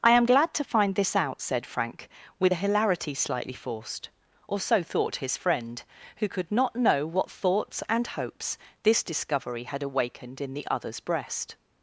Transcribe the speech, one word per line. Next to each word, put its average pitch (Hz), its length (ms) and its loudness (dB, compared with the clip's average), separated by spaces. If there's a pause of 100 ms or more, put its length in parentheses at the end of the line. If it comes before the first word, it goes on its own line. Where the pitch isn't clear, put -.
"I 233 80 8
am 240 140 6
glad 254 300 4
to 285 100 -4
find 202 320 2
this 202 220 0
out," 156 240 0
said - 260 -4
Frank, - 420 -6 (300)
with 180 160 4
a 175 40 2
hilarity 196 580 0
slightly 127 400 -4
forced, - 560 -8 (380)
or 202 120 -2
so 202 220 2
thought - 360 0
his 131 200 -4
friend, 120 460 -2 (340)
who 208 100 0
could 180 220 -4
not 247 260 0
know 170 300 4
what 165 240 -2
thoughts - 580 0
and 233 200 0
hopes - 500 -6 (240)
this 220 220 4
discovery 131 600 -4
had 139 200 -4
awakened 131 580 -2
in 135 120 -6
the 147 120 -6
other's 120 340 -4
breast. - 560 -4 (260)